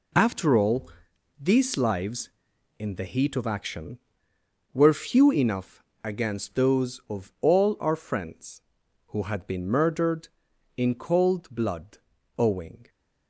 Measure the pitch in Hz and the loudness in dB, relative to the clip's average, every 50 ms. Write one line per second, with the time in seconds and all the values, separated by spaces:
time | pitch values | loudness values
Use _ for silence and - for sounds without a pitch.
0 | _ _ _ 160 202 233 - - - 156 131 110 101 107 117 131 - - - - | _ _ _ 2 2 2 0 -2 2 4 4 4 4 2 0 -2 -4 -10 -20 -20
1 | _ _ _ _ _ _ _ _ 139 160 214 262 254 - - 147 127 113 101 90 | _ _ _ _ _ _ _ _ 0 2 2 4 2 0 -2 0 0 0 0 -2
2 | 92 104 120 120 - - _ _ _ _ _ _ _ _ _ _ 107 107 95 87 | -4 -6 -6 -8 -12 -14 _ _ _ _ _ _ _ _ _ _ -6 -6 -6 -6
3 | 95 92 - 127 135 143 - 131 113 117 107 98 - - - 85 78 - 123 - | -8 -4 -2 -2 -2 0 -2 -4 -4 -2 -4 -4 -6 -10 -10 -10 -12 -12 -14 -16
4 | _ _ _ _ _ _ _ _ _ _ _ _ _ _ _ 123 143 156 147 - | _ _ _ _ _ _ _ _ _ _ _ _ _ _ _ 6 6 6 6 2
5 | - - - 254 277 285 240 156 127 113 101 95 95 - _ _ _ _ _ _ | -6 0 4 6 6 6 6 4 2 2 0 -2 -6 -12 _ _ _ _ _ _
6 | - 110 107 107 113 110 101 98 - - _ 131 131 131 135 131 131 123 123 - | -10 -8 -6 -4 -4 -4 -4 -6 -8 -6 _ 0 2 2 2 0 0 -4 -8 -14
7 | _ _ 107 98 95 - _ _ - 147 175 190 196 208 214 - - 156 160 - | _ _ -10 -10 -10 -14 _ _ 2 2 4 4 2 0 -2 -2 -2 -4 -4 -4
8 | - - 135 104 87 80 - _ - - - - _ _ _ _ _ _ _ _ | -4 -6 -4 -4 -4 -8 -12 _ -20 -20 -20 -20 _ _ _ _ _ _ _ _
9 | _ _ - 104 95 98 110 95 - - 95 92 90 92 113 139 160 165 156 170 | _ _ -6 -6 -4 -4 -6 -6 -6 -6 -6 -6 -4 -2 0 0 0 0 0 0
10 | 170 165 165 160 - _ _ _ _ _ _ _ _ _ _ - 127 123 120 120 | -2 -2 -2 -4 -8 _ _ _ _ _ _ _ _ _ _ -2 0 0 -2 -2
11 | - - 170 180 185 185 190 175 - - 120 117 113 104 87 82 82 - - _ | -2 0 2 2 4 2 0 -2 -6 -10 -6 -4 -2 -2 -4 -6 -12 -18 -20 _
12 | _ _ _ _ _ _ _ - 120 110 98 90 82 80 - - 120 - _ _ | _ _ _ _ _ _ _ 0 0 0 0 -2 -6 -12 -16 -20 -20 -20 _ _
13 | _ _ _ _ _ | _ _ _ _ _